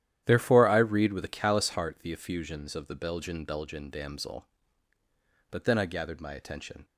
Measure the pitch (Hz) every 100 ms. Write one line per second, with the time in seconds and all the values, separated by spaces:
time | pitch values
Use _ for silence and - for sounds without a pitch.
0 | _ _ - 120 - 123 110 107 113 104
1 | 107 95 - - 107 104 - - 82 -
2 | 87 80 - 87 78 76 73 82 69 71
3 | 85 85 78 85 76 76 76 76 71 73
4 | 73 71 - - _ _ _ _ _ _
5 | _ _ _ _ _ 87 - 113 95 87
6 | 80 78 73 69 - 73 - 65 73